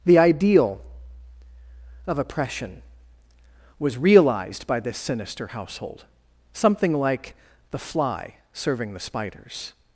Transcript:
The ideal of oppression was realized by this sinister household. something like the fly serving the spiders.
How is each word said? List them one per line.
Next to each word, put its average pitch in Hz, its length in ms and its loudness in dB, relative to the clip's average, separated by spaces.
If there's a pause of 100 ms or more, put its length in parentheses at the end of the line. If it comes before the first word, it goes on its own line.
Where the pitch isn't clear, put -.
The 175 120 8
ideal 165 640 4 (1300)
of 139 100 -2
oppression 135 600 -6 (1000)
was 139 180 -2
realized 131 680 4
by 123 140 -2
this 110 180 -8
sinister 110 500 -8
household. - 580 -12 (480)
something 202 460 2
like 135 340 -2 (380)
the 139 80 -10
fly 117 540 -4 (180)
serving 117 420 -4
the 90 60 -12
spiders. - 760 -12 (220)